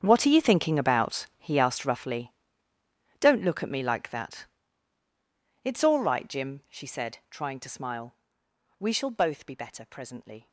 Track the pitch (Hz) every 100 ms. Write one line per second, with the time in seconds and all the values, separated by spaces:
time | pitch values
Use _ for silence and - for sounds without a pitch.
0 | 185 233 285 311 - 180 - 151 131 123
1 | - - - _ - 143 127 - 139 123
2 | 127 120 120 _ _ _ _ _ _ _
3 | _ _ 277 254 185 - - 135 127 113
4 | - 120 107 - - _ _ _ _ _
5 | _ _ _ _ _ _ 262 247 311 294
6 | 190 127 - 139 135 139 _ - 139 -
7 | 117 - _ - 143 135 135 - 127 120
8 | 120 _ _ _ _ _ _ _ 208 220
9 | 269 226 170 147 - 135 117 - 110 -
10 | 127 123 - 110 _